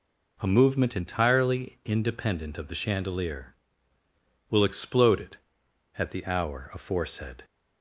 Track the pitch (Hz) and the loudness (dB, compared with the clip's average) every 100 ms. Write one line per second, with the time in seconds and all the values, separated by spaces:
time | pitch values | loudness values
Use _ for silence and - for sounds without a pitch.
0 | _ _ _ _ 98 101 135 135 127 95 | _ _ _ _ 2 6 6 4 0 -2
1 | 87 - 117 131 127 127 127 _ - 110 | -6 0 2 4 2 -2 -6 _ -2 0
2 | 110 110 113 85 78 78 71 85 - 98 | 0 -2 -4 -4 -6 -10 -8 -6 -4 -2
3 | 92 92 87 69 65 _ _ _ _ _ | -2 -4 -4 -6 -14 _ _ _ _ _
4 | _ _ _ _ _ 107 101 - - 123 | _ _ _ _ _ 2 2 0 0 6
5 | 120 92 95 - _ _ _ _ _ - | 6 4 -2 -18 _ _ _ _ _ -6
6 | 82 95 92 90 80 67 67 - - 90 | -6 -4 -4 -2 -2 -6 -12 -16 -4 -4
7 | 80 - 67 65 - _ _ _ | -4 -8 -12 -14 -20 _ _ _